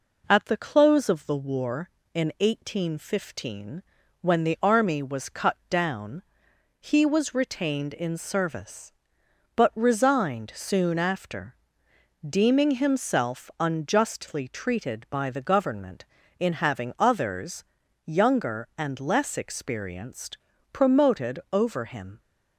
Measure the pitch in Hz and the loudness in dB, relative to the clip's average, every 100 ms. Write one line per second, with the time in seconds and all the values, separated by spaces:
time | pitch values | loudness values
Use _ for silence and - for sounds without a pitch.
0 | _ _ - 202 - 220 - 302 302 302 | _ _ 4 4 4 -4 2 6 8 6
1 | 247 160 - 143 139 135 127 127 175 _ | 2 -2 -2 -4 -2 -4 -2 -4 -8 _
2 | _ 165 156 - 208 226 - 202 170 151 | _ -2 -2 2 0 0 -6 -4 -4 -4
3 | - 202 - - 135 101 104 156 _ _ | -4 -6 -6 -10 -10 -10 -10 -12 _ _
4 | _ _ 170 170 160 160 196 226 208 147 | _ _ 0 2 2 2 4 4 4 -2
5 | 135 135 - - 190 - _ 175 170 110 | -4 -8 -8 -2 -2 -2 _ -2 0 -4
6 | 104 151 _ _ _ _ _ _ - 294 | -8 -12 _ _ _ _ _ _ 0 2
7 | 302 311 285 254 262 - 165 143 143 - | 4 2 0 -4 -4 -2 -2 -2 -4 -4
8 | 170 165 - 196 180 117 92 - - _ | -6 -4 -4 -2 -2 -6 -14 -18 -20 _
9 | _ _ _ _ _ - 233 - 240 220 | _ _ _ _ _ 2 2 4 2 4
10 | 262 277 175 117 107 - - 196 175 165 | 4 4 0 -4 -10 -12 -2 0 2 0
11 | 175 190 - 202 190 _ _ _ _ _ | -2 -4 -8 -10 -12 _ _ _ _ _
12 | _ _ 151 185 226 269 294 247 277 269 | _ _ -4 2 4 4 2 2 0 0
13 | - 156 123 127 - - 165 160 147 208 | 0 0 0 -6 -16 -2 -2 -2 2 2
14 | 226 - - 151 127 - - 233 139 113 | 2 -4 -8 -8 -8 -6 -4 -2 -4 -8
15 | - 139 135 131 127 196 165 107 95 - | -6 -4 -4 -6 0 0 0 -8 -10 -14
16 | - _ _ _ 180 156 156 131 120 - | -20 _ _ _ -2 0 -2 -2 -6 0
17 | 226 214 113 92 139 - _ _ _ _ | 2 2 -2 -4 -10 -14 _ _ _ _
18 | - 160 233 269 131 110 117 - 147 131 | -4 2 4 2 -2 -6 -10 -6 -6 -4
19 | 139 233 285 - - - - 113 95 90 | -2 -2 -2 -8 -10 -12 -8 -8 -8 -10
20 | 120 - - - _ _ _ - 262 262 | -12 -14 -16 -18 _ _ _ 2 4 6
21 | 285 220 120 131 - 196 226 135 113 113 | 4 2 -4 -8 -4 -2 -2 -4 -8 -12
22 | 92 101 _ _ _ | -14 -18 _ _ _